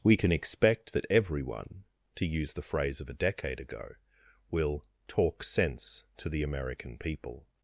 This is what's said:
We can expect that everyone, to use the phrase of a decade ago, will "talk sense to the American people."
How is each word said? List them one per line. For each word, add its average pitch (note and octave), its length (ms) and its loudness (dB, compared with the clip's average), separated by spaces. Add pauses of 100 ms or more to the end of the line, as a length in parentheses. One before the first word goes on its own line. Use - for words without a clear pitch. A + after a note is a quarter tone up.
We A2 140 10
can F2+ 160 4
expect - 640 2
that - 160 0
everyone, D2 720 0 (320)
to F#2+ 100 0
use D#2+ 280 -2
the - 80 -6
phrase C#2+ 380 -2
of C2+ 100 -8
a C2 40 -10
decade C#2+ 460 -4
ago, A#1+ 360 -12 (540)
will D2 340 0 (240)
"talk - 360 0
sense - 640 -2 (120)
to - 120 -6
the D2+ 120 -2
American C2+ 560 -6
people." - 480 -8 (180)